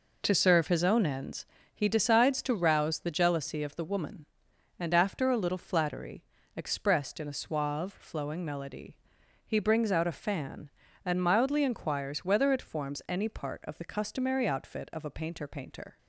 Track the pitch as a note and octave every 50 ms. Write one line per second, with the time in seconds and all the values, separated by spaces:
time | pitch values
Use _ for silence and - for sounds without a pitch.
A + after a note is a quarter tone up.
0 | _ _ _ _ - - G3 - - F#3+ F3 E3+ D#3+ - F3+ D#3+ E3+ F3+ G#3+ A#3+
1 | G3 D3+ C3+ C3+ C#3 D3 - - - _ _ _ _ _ _ _ G#3 G3+ - A3
2 | - - A3+ A3+ A#3+ C#4 C4+ - - - A#3+ F#3 F3 D#3+ D#3 D3+ D3+ D#3+ D#3+ -
3 | _ F3 D3+ - F3 F3 F3 D#3+ D3 - - D3+ D3 C#3+ - - D#3+ E3+ G3 G3
4 | D#3 - - - D3 _ _ _ _ _ _ _ _ _ _ - F3+ E3 F3 E3+
5 | F#3 G3 - - C4 C4 B3+ A#3 F#3 F3 F3+ F3+ - - - E3 D#3 D3 - A#2+
6 | B2 A#2+ - E3+ _ _ _ _ _ _ _ - D#3 - - - _ G#3 F#3 D3
7 | C#3+ - - - D3+ D3 C#3+ - - - D#3 D3+ D3 D3 D3 D3+ E3+ G3+ - -
8 | - - - D#3 C#3+ D3 D3+ F3 F3 D#3 C#3+ C#3 C#3 C#3 C#3 C#3 C#2 - - _
9 | _ _ _ _ _ _ _ _ _ _ A3 G#3+ F#3 G#3 A3 A#3 A3+ G#3 G3 E3
10 | E3+ E3+ D3 - - G#3+ G3+ E3+ C#3 C3+ - - - C#3+ _ _ _ _ _ _
11 | _ F3+ F3 F3+ F3+ F3 F#3 A3 B3+ C4+ C#4+ D4+ C#4+ C4 A#3 - - D#3+ D3 C#3+
12 | C#3 C#3 D3 - - F3+ G3 A3 C4+ C#4 C4+ B3+ - - - D#3 C#3 C#3 C#3+ -
13 | - - F3+ F#3 G#3 A3 _ - - C3+ - - - - D#3 _ E3 - - G#3
14 | G#3 - - - B3+ C4 C4 C4 B3+ F3 C#3 C3+ - - - C3+ C3+ - - D#3+
15 | D3+ D3+ _ - D#3 D#3+ E3 - D3 C#3 - C#3 C3 C3+ - - - - _ _
16 | _